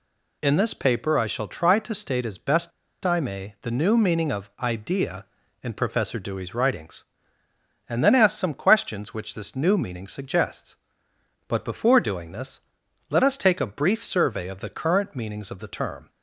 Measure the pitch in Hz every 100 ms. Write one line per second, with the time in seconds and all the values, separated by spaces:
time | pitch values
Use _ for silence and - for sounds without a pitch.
0 | _ _ _ _ 143 147 220 - 135 120
1 | 156 147 110 - 101 - 170 214 220 208
2 | - 127 120 95 - 160 - _ _ _
3 | 185 175 127 98 98 - 120 120 175 233
4 | 202 165 160 104 101 - 123 117 107 190
5 | 98 90 - _ _ _ 123 107 117 120
6 | 110 110 98 98 90 117 131 92 78 -
7 | _ _ _ _ _ _ _ _ _ 120
8 | 160 254 214 - 175 135 - 208 - 101
9 | 104 110 104 - 101 131 160 208 101 90
10 | 98 - 135 180 110 - - - _ _
11 | _ _ _ _ _ 117 - - 226 254
12 | 123 92 82 95 135 - _ _ _ _
13 | _ 151 262 - 190 180 117 - 151 220
14 | - 185 151 101 90 95 107 - 160 185
15 | 196 127 110 104 101 92 104 - 117 71
16 | 76 _